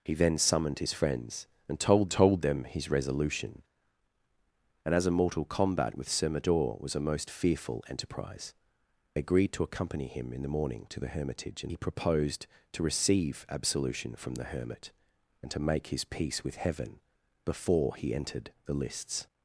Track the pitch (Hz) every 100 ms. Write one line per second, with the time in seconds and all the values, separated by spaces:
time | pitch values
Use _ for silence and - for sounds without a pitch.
0 | - 80 85 80 - 80 78 69 71 -
1 | 78 64 58 - - _ - 76 - 104
2 | 95 - 98 92 76 71 64 78 - 71
3 | 67 69 76 - - - _ _ _ _
4 | _ _ _ _ _ _ _ _ 78 85
5 | 90 87 90 80 73 - 98 90 60 -
6 | - - 78 76 90 85 64 50 71 73
7 | 76 76 - - 87 78 - 58 - 67
8 | - - - 50 - _ _ _ _ _
9 | _ 73 69 90 98 - 82 - 90 76
10 | 65 64 62 62 69 76 73 57 - -
11 | 67 80 69 60 - - 69 82 - -
12 | 87 80 73 - - - _ - 80 -
13 | - 98 76 64 - 73 - - 65 58
14 | 60 57 - 62 60 64 58 - - _
15 | _ _ _ _ 76 - 76 78 - 73
16 | - - 76 - 69 - 90 73 58 -
17 | _ _ _ _ - - - 85 67 -
18 | 69 64 73 62 - _ - 71 65 -
19 | - - - _